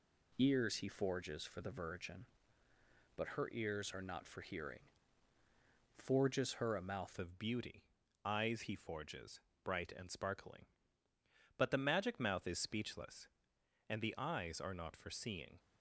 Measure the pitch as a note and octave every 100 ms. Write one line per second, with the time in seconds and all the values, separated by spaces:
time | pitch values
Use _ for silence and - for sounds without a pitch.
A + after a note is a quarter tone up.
0 | _ _ _ - C3+ C3 A2+ - G2+ -
1 | G2 F2+ F2 D2+ - - F2 F2+ E2 F2
2 | - F#2+ A2 _ _ _ _ - - -
3 | _ - E2+ - C#3+ A#2 G#2+ G#2 G2+ F#2+
4 | F#2+ F2 - - - F#2 C#2+ B1 - _
5 | _ _ _ _ _ _ - - _ -
6 | - C3 C3+ C3+ B2 - A#2 G2+ F2+ G2
7 | F2 - F2 F#2 A2 A#2+ F2 - _ _
8 | _ _ G2 G#2 A2+ A#2 - G2 - D#2+
9 | D2+ C2 G#1+ - _ _ - F2+ F2 -
10 | F#2 - G2 G2 - - - _ _ _
11 | _ _ _ - - - C3 C3+ C#3 F3
12 | A#3+ - A2 F#2 - E2+ - G#2+ G#2+ -
13 | - - - _ _ _ _ _ - A2
14 | A2 - C#3 D#3 E2+ D#2+ F#2 F2+ E2 -
15 | - - B2 F#2 C2 - _ _